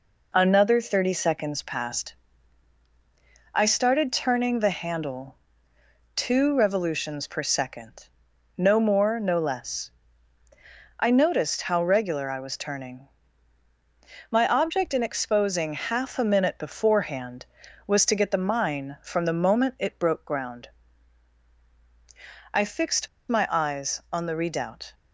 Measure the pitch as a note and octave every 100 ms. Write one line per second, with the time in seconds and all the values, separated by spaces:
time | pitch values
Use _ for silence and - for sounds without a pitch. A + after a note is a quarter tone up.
0 | _ _ _ F#3 F#3 G3 G#3 A#3+ A#3 G3
1 | F#3 F3+ E3+ D#3 D3+ D3 - C3+ A#2+ -
2 | - - _ _ _ _ _ _ _ _
3 | _ _ _ _ _ - G#3+ - B3 C4+
4 | C#4 - - A#3+ B3 A#3+ G#3 F3 E3+ E3
5 | D3+ B2+ C3+ - _ _ _ _ _ _
6 | _ - - B3+ C#4+ C#4+ G#3 F#3+ E3+ D#3
7 | - D3 - - D3 - B2+ - A2+ -
8 | - _ _ _ _ - F3+ G#3+ A3 G3
9 | G#3 A#3 G3 E3+ D#3 B2 - - - _
10 | _ _ _ _ _ _ - - - -
11 | A#3+ B3 D#4+ C#4+ D3+ - - F3 F3 G3+
12 | G3 D3 C3+ C3 C3+ - - C#3 C3 B2+
13 | C#3 _ _ _ _ _ _ _ _ _
14 | - - - A3 A#3 B3+ D#4+ F#4+ F#4 C4+
15 | A3+ - - G#3 G3+ F3+ D#3 G3+ - A#3
16 | C4 - A3 G3+ F#3 - D3+ - A3 G#3+
17 | - C3+ B2 B2 - _ - - - G3+
18 | - G3+ G3+ F#3+ F#3 A#3 F3+ C#3+ C#3 C#3+
19 | - F3 E3+ E3 F3+ A3+ C4 - - _
20 | E3+ D#3+ - C#3+ B2+ A#2+ - _ _ _
21 | _ _ _ _ _ _ _ _ _ _
22 | _ - - - - - G#3 - E4 -
23 | - _ - A3+ F#3+ E3 D3+ C#3 C#3 -
24 | _ E3+ E3+ D#3+ E3+ D3+ A#2 A#2+ - _
25 | _